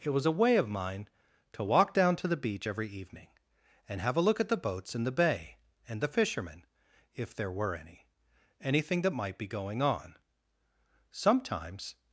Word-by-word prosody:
It 150 - -2
was 140 0 +1
a 160 0 +3
way 240 +2 +6
of 125 - +3
mine 95 0 -6 0.4
to - - -5
walk 175 - +5
down 180 -2 +5
to 180 - -3
the 170 -1 +1
beach 110 -6 -5
every 110 0 -3
evening 95 -3 -14 0.6
and 100 -2 -7
have 125 - 0
a - - +6
look 215 +5 +4
at 225 -1 0
the 230 - +2
boats 95 - -5
in 115 - -2
the 130 - -1
bay 130 - +1 0.3
and 115 -2 -8
the 150 - +2
fishermen, 90 - -1 0.5
if - - -8
there 95 - -4
were 95 -1 -2
any 80 +2 -16 0.6
anything 155 +6 +1
that 190 - +3
might 95 - -5
be 110 - -7
going 105 +3 -5
on. 140 -1 0 0.9
Sometimes 100 - 0
115 Hz, 190 wpm, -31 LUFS, -, 0.9 s, way